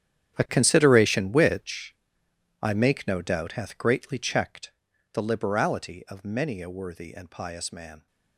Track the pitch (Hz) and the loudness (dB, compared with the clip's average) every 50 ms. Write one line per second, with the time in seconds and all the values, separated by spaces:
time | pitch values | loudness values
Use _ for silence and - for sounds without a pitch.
0 | _ _ _ _ _ _ _ - 123 _ - - 120 - - 165 151 139 127 113 | _ _ _ _ _ _ _ -4 -2 _ 2 2 4 6 6 8 8 10 8 8
1 | 107 - - 117 98 95 107 151 165 101 87 98 _ - - - - - _ _ | 8 6 2 -2 -2 2 4 4 4 4 2 -2 _ -10 -12 -12 -12 -16 _ _
2 | _ _ _ _ _ _ _ _ _ _ _ _ - 107 104 104 120 131 139 - | _ _ _ _ _ _ _ _ _ _ _ _ -4 -2 0 2 2 2 2 0
3 | - - 95 90 87 - 92 82 82 87 - - 101 - - _ - 117 127 - | -4 -4 -4 -4 -2 -2 -2 -2 -2 -6 -8 -10 -10 -10 -12 _ 0 0 0 0
4 | - _ 139 120 - - - 120 90 - _ - - - _ _ _ _ _ _ | -2 _ -10 -8 -6 -2 -2 -2 -2 -2 _ -20 -20 -20 _ _ _ _ _ _
5 | _ _ _ 117 104 110 113 107 - 101 101 110 135 180 135 92 - - 87 90 | _ _ _ -4 -2 -2 -2 -2 -2 -2 0 0 0 0 -2 -6 -8 -12 -16 -16
6 | - - 98 95 - 101 107 123 156 156 113 90 85 90 90 95 95 90 82 - | -14 -16 -16 -12 -10 -6 -4 -4 -4 -4 -6 -8 -10 -10 -10 -10 -10 -10 -10 -12
7 | 87 82 - 90 90 - - - 95 87 85 85 85 - - 90 82 80 78 78 | -14 -14 -14 -16 -18 -16 -12 -10 -10 -10 -10 -10 -10 -12 -12 -14 -16 -16 -18 -20
8 | _ _ _ _ _ _ _ | _ _ _ _ _ _ _